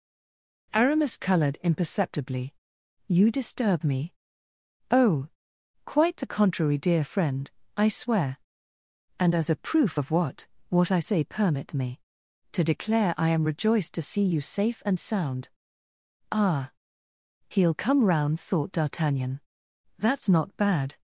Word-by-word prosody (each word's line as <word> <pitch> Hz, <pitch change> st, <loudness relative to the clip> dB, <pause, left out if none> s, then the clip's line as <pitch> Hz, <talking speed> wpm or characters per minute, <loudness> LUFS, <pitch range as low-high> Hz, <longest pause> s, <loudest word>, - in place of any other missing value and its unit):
Aramis 275 Hz, +5 st, +3 dB
colored 160 Hz, -6 st, +1 dB
imperceptibly. 150 Hz, -6 st, -1 dB, 0.5 s
"You 195 Hz, +4 st, +5 dB
disturb 225 Hz, -, 0 dB
me? 145 Hz, +3 st, -2 dB, 0.8 s
Oh, 195 Hz, -, +3 dB, 0.6 s
quite 330 Hz, +4 st, +2 dB
the 265 Hz, -, -6 dB
contrary, 170 Hz, -8 st, +1 dB
dear 165 Hz, +2 st, +1 dB
friend, 140 Hz, -4 st, -3 dB, 0.3 s
I 210 Hz, +1 st, +3 dB
swear; 200 Hz, -, +1 dB, 0.8 s
and 175 Hz, -2 st, +3 dB
as 165 Hz, -3 st, +1 dB
a 160 Hz, -, +2 dB
proof 250 Hz, -, 0 dB
of 145 Hz, -2 st, -3 dB
what 165 Hz, -4 st, -1 dB, 0.2 s
what 180 Hz, 0 st, +2 dB
I 180 Hz, -2 st, +3 dB
say, 165 Hz, -1 st, +1 dB
permit 160 Hz, -7 st, -2 dB
me 130 Hz, -2 st, -4 dB, 0.5 s
to 170 Hz, -, +1 dB
declare 200 Hz, +4 st, +1 dB
I 165 Hz, -, +1 dB
am 165 Hz, -1 st, +2 dB
rejoiced 180 Hz, +4 st, 0 dB
to 165 Hz, -, -3 dB
see 200 Hz, +7 st, +1 dB
you 170 Hz, -6 st, +1 dB
safe 210 Hz, +10 st, +1 dB
and 185 Hz, -3 st, +1 dB
sound." 145 Hz, -, -1 dB, 0.8 s
"Ah, 175 Hz, -11 st, 0 dB, 0.8 s
he'll 170 Hz, -5 st, +2 dB
come 260 Hz, -, +2 dB
round," 155 Hz, -3 st, +1 dB
thought 175 Hz, -1 st, -3 dB
D'Artagnan; 145 Hz, -4 st, -2 dB, 0.6 s
"that's 220 Hz, -1 st, +1 dB
not 175 Hz, +2 st, +2 dB
bad!" 165 Hz, -9 st, 0 dB
170 Hz, 130 wpm, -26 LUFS, 150-210 Hz, 0.8 s, You